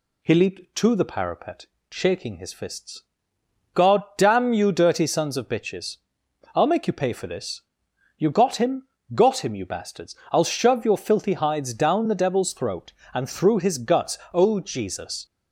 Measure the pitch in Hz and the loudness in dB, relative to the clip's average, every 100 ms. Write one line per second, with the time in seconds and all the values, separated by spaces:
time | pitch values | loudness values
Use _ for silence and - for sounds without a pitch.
0 | _ _ - 170 190 190 _ - 220 220 | _ _ 2 4 4 0 _ 0 2 2
1 | 151 - 90 85 - 90 - _ _ - | -2 -4 -6 -6 -14 -16 -20 _ _ -2
2 | 180 180 120 87 90 - 98 - - - | -2 -2 -6 -12 -16 -12 -12 -12 -16 -20
3 | _ _ _ _ _ _ _ - 185 202 | _ _ _ _ _ _ _ 2 4 4
4 | 196 - 202 240 247 226 202 170 170 160 | 0 2 4 4 2 2 2 4 2 2
5 | 156 - 151 131 110 107 - 92 - - | -2 -2 -4 -6 -6 -6 -6 -12 -12 -16
6 | _ _ _ _ _ 160 247 339 - - | _ _ _ _ _ 0 2 2 -2 -2
7 | 131 107 87 87 - - _ _ _ _ | -4 -4 -8 -10 -10 -16 _ _ _ _
8 | _ _ 151 147 240 - 247 269 _ _ | _ _ -2 2 2 2 -2 -2 _ _
9 | _ 120 247 262 123 101 90 87 - - | _ 2 2 2 -6 -8 -8 -8 -10 -16
10 | 85 - - 151 160 - 233 254 226 196 | -18 -20 -2 0 0 2 2 4 0 0
11 | - 214 - 165 151 156 131 113 151 196 | 2 0 0 -2 -2 -2 -6 -2 0 2
12 | 226 196 185 190 185 - 117 90 - _ | 0 0 0 0 -2 -4 -4 -4 -10 _
13 | - 127 131 - 180 226 196 147 113 160 | -8 -6 -6 2 2 4 0 -4 0 0
14 | - - - 180 196 208 - 135 98 - | 0 -12 -4 2 2 2 -4 -6 -6 -8
15 | 85 - - _ _ | -10 -12 -12 _ _